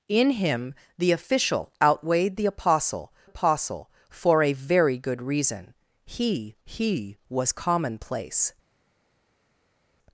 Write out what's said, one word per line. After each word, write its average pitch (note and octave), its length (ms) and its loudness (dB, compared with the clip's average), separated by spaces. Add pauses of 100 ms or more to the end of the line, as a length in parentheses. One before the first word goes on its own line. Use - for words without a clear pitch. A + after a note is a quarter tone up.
In A#3+ 240 4
him C#3 420 -2 (240)
the F3 140 2
official E3+ 600 0 (100)
outweighed E3+ 540 2
the G#3 120 -2
apostle D#3 640 0 (100)
apostle, D3 680 -2 (180)
for D#3 360 4
a C#3+ 80 2
very C#3+ 440 2
good B2+ 240 -4
reason B2+ 540 -4 (320)
he D3 480 -4 (120)
he C#3 520 -4 (140)
was B2+ 200 -2
commonplace. B2+ 1000 -4 (1600)